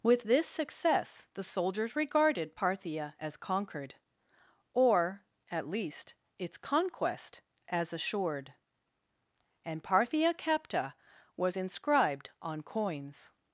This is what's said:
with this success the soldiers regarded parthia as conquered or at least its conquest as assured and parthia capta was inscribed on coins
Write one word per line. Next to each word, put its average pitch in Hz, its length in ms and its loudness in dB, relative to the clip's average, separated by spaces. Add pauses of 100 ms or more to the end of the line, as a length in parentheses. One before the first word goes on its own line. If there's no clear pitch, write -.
with 240 200 4
this 262 240 4
success - 880 -2
the 190 80 -6
soldiers 190 520 -2
regarded 302 600 2
parthia 160 640 -2
as 156 160 -6
conquered 185 600 -6 (800)
or 202 500 4 (260)
at 160 160 -4
least 180 460 -6 (240)
its - 220 -8
conquest - 840 -2 (280)
as 175 260 -2
assured 156 580 -4 (1120)
and 160 180 -6
parthia 302 520 4
capta 208 580 0 (420)
was 180 220 0
inscribed 185 760 0 (120)
on 156 180 -6
coins 151 680 -6 (240)